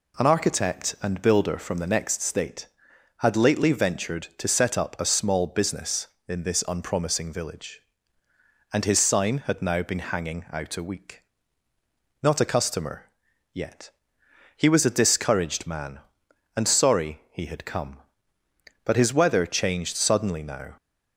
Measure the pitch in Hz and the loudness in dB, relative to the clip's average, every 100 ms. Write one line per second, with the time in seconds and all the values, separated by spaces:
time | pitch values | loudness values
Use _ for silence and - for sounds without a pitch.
0 | _ - 127 160 - - 95 - - - | _ 2 4 4 2 2 0 0 -6 -4
1 | 101 95 110 104 95 80 - 87 85 110 | -4 2 4 4 4 -4 -4 -4 0 0
2 | - - - 101 82 - - _ _ _ | 0 -4 -4 -4 -4 -8 -18 _ _ _
3 | _ _ 117 110 120 - 156 127 95 85 | _ _ 0 4 4 4 2 2 0 -2
4 | - 82 - - - - 123 - 82 - | -6 -8 -8 -8 -4 2 2 2 -4 -4
5 | 87 - 104 95 90 - 98 78 - - | -2 0 0 0 0 0 -2 -4 -6 -6
6 | - _ - 90 85 87 - 87 - 95 | -8 _ -10 -6 -4 -4 -4 -6 -2 -2
7 | 82 - 82 80 78 78 - - _ _ | -2 -4 -6 -8 -8 -10 -16 -18 _ _
8 | _ _ _ _ _ _ _ 107 104 98 | _ _ _ _ _ _ _ -2 2 2
9 | - 107 101 135 - 95 90 87 90 92 | 4 2 2 0 -4 -2 -2 -2 -2 -6
10 | - 90 82 85 - 80 78 - 87 92 | -4 -6 -6 -10 -8 -10 -8 -8 -8 -10
11 | - - _ _ _ _ _ _ _ _ | -14 -20 _ _ _ _ _ _ _ _
12 | _ _ 143 151 123 123 - - 76 73 | _ _ 2 2 2 2 0 -4 -6 -10
13 | _ _ _ _ _ 92 80 _ - _ | _ _ _ _ _ -10 -10 _ -20 _
14 | _ _ _ _ _ _ 151 160 135 113 | _ _ _ _ _ _ 4 4 4 4
15 | 113 - - 104 82 - - 78 69 69 | 2 2 2 2 2 -4 -6 -8 -8 -14
16 | _ _ _ _ _ - 110 - 139 104 | _ _ _ _ _ -4 0 4 4 4
17 | 78 76 _ - 82 80 - 95 71 69 | 0 -10 _ -10 -8 -10 -8 -8 -8 -12
18 | _ _ _ _ _ _ _ _ - 117 | _ _ _ _ _ _ _ _ 0 4
19 | 117 139 170 104 85 - 98 90 82 - | 4 4 4 4 0 -2 -2 -2 -4 -2
20 | - 107 101 80 76 67 67 - _ _ | 2 2 2 -4 -8 -12 -12 -18 _ _
21 | _ | _